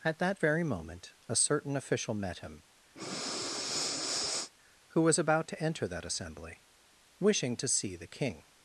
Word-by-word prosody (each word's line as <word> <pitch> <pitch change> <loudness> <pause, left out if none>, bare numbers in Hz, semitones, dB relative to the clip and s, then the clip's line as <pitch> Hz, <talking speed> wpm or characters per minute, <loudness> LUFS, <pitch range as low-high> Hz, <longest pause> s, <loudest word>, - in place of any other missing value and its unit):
At 160 -1 0
that 185 +3 0
very 160 +1 +3
moment 90 - -7
a - - -3
certain 145 -1 +4
official 125 -3 -2
met 95 -4 -5
him, - - -15 2.2
who 165 - +3
was 160 -1 +6
about 160 -1 +3
to 200 -2 -9
enter 155 -5 -2
that 90 -2 -8
assembly, 80 -3 -7 0.6
wishing 180 - +3
to 135 - -3
see 110 -5 +2
the - - -14
king. - - -5
150 Hz, 145 wpm, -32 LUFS, 95-160 Hz, 2.2 s, was